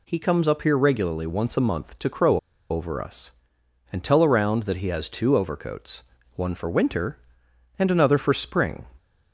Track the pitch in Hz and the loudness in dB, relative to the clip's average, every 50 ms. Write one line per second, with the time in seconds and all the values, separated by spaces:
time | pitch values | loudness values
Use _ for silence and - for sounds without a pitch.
0 | _ _ 170 160 - 190 175 175 160 151 151 151 - 156 147 131 135 143 135 110 | _ _ -6 -2 0 2 2 4 4 2 2 2 2 2 4 4 4 4 4 2
1 | 95 85 80 80 80 82 82 98 113 120 - 131 127 113 87 78 - - - _ | 0 -2 -2 -4 -4 -2 -2 -2 -2 0 0 0 2 2 0 -2 -4 -8 -14 _
2 | - 139 - - 175 156 107 85 _ _ _ _ _ _ 85 85 80 82 76 62 | -6 -6 -2 2 2 2 2 2 _ _ _ _ _ _ -6 -6 -4 -6 -8 -8
3 | 50 - - - - - _ _ _ _ _ _ _ _ _ _ _ _ - 92 | -8 -10 -14 -18 -20 -20 _ _ _ _ _ _ _ _ _ _ _ _ -8 -8
4 | - - 139 156 165 151 127 107 104 104 107 117 107 104 92 87 98 92 85 80 | 0 2 4 4 6 4 4 4 2 2 0 0 -2 -2 -4 -4 -4 -4 -4 -4
5 | 76 - - - 110 127 143 110 95 82 73 - - - 50 - _ - - - | -6 -8 -6 -2 0 2 2 2 0 -2 -6 -10 -8 -10 -10 -10 _ -14 -14 -14
6 | _ _ _ _ _ _ _ - 90 90 90 - - 85 90 139 233 277 - 87 | _ _ _ _ _ _ _ -6 -4 -4 -4 -4 -6 -4 -2 -2 -2 -2 -2 -4
7 | 87 120 - _ _ _ _ _ _ _ _ _ _ _ _ - 190 185 180 175 | -4 -4 -8 _ _ _ _ _ _ _ _ _ _ _ _ -2 -2 0 4 4
8 | 151 127 143 135 - - 135 - - - - 180 131 82 - - - - - - | 4 4 4 2 2 0 0 0 -2 -4 -2 -2 -2 -2 -4 -10 -16 -20 -20 -20
9 | _ _ _ _ _ _ | _ _ _ _ _ _